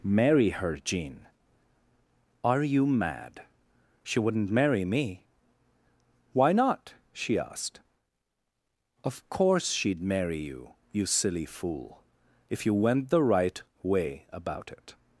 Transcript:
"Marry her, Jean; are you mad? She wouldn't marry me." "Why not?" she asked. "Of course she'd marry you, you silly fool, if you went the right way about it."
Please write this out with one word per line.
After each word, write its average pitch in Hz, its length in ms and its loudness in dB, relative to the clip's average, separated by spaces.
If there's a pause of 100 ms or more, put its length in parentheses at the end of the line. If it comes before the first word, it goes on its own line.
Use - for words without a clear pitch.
"Marry 113 460 4
her, 82 280 -4
Jean; 71 500 -8 (1160)
are 127 200 2
you 139 220 2
mad? 82 580 -2 (600)
She - 160 0
wouldn't 110 300 0
marry 120 340 2
me." 98 420 -4 (1080)
"Why 135 200 6
not?" 247 420 0 (180)
she - 240 -2
asked. - 440 -8 (1200)
"Of - 260 -8
course 185 420 2
she'd 92 300 -2
marry 90 380 -2
you, 65 340 -10 (180)
you 104 140 0
silly 87 400 -2
fool, 73 580 -8 (460)
if - 160 -6
you 107 80 4
went 123 360 2
the 170 120 4
right 95 400 2 (220)
way 85 480 -2
about - 400 -10
it." - 240 -20 (240)